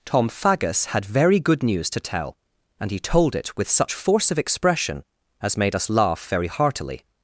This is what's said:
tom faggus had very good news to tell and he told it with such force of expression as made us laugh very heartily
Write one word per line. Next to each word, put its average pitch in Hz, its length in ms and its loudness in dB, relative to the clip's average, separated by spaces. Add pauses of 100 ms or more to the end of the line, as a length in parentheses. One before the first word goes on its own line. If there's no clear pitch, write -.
tom 117 240 2
faggus - 580 0
had 104 180 -2
very 151 340 4
good 156 240 2
news 95 280 0
to - 80 -4
tell 80 360 -6 (440)
and 98 120 -4
he 98 80 -4
told 165 360 2
it - 200 -6
with - 140 -2
such - 240 0
force - 380 0
of 156 80 0
expression 147 640 -2 (380)
as 101 160 -2
made 101 180 2
us 95 140 -2
laugh 104 380 2
very 87 200 0
heartily 82 540 -2 (220)